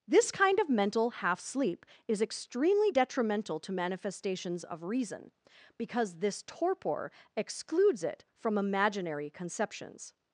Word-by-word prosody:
"This 445 +8 +7
kind 390 -2 +5
of 430 - +3
mental 225 0 +3
half 180 -4 0
sleep 260 -10 -2 0.2
is 220 -2 0
extremely 345 - +3
detrimental 220 - +1
to 175 - -10
manifestations 185 -1 -3
of 170 -1 -11
reason, 230 +5 -4 0.5
because 230 -5 -2
this 205 +3 -2
torpor 360 - -2 0.3
excludes 385 +5 +2
it - - -5
from 225 -3 -1
imaginary 195 -7 +1
conceptions. 180 +6 -7
210 Hz, 120 wpm, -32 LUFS, 185-260 Hz, 0.5 s, This